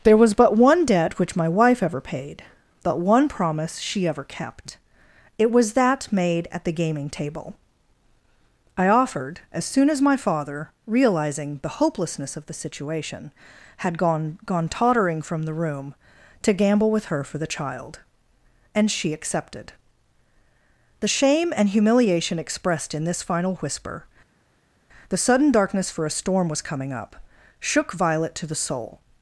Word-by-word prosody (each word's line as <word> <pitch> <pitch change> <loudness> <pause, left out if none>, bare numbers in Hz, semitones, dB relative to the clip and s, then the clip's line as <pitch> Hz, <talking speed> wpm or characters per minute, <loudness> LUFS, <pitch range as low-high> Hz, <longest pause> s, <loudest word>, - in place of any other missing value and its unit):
There 215 -1 +9
was 230 -1 +7
but 225 -1 +6
one 290 +9 +7
debt 185 - +1
which 180 -2 -1
my 165 -2 0
wife 230 +6 +5
ever 145 -7 -2
paid, 140 +1 -10 0.4
but - - -1
one 225 - +5
promise 160 - -3
she 195 -5 -2
ever 150 -4 -4
kept. - - -12 0.6
It 225 +2 +3
was 240 -3 +4
that 260 +1 +2
made 175 -3 0
at 175 0 -9
the 175 - -1
gaming 160 -3 -4
table. 150 +1 -9 1.2
I 185 - +3
offered, 195 - +1
as 165 - -4
soon 275 - +3
as 295 -3 -1
my 280 -1 +5
father, 150 - -4 0.2
realizing 155 - 0
the - - -8
hopelessness 175 - -2
of 150 - -13
the 165 - -13
situation, 155 -1 -8 0.5
had 180 -3 -4
gone 160 -2 -1
gone 170 -6 -2
tottering 220 -8 +2
from 155 +1 -6
the 155 0 -5
room, 145 -4 -6 0.5
to 220 - +4
gamble 210 +2 +3
with 215 -1 -1
her 145 -6 -4
for 150 - -10
the 160 +1 -5
child. - - -8 0.8
"And 210 0 +3
she 175 -6 -2
accepted." 155 - -7 1.3
The 210 - -2
shame 290 - +3
and 205 -1 +3
humiliation 215 -5 +3
expressed 165 +1 -4
in 155 0 -5
this 175 +1 -3
final 185 +1 -2
whisper; 150 -5 -8 1.0
the 190 - -2
sudden 260 - +4
darkness 195 -4 +1
for 160 -1 -4
a 155 - -3
storm 185 -2 0
was 150 -1 -3
coming 135 -4 -7
up 115 - -11 0.4
shook 300 +1 0
Violet 160 -3 -1
to 170 - -6
the 155 - -7
soul. - - -5
175 Hz, 160 wpm, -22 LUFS, 155-220 Hz, 1.3 s, There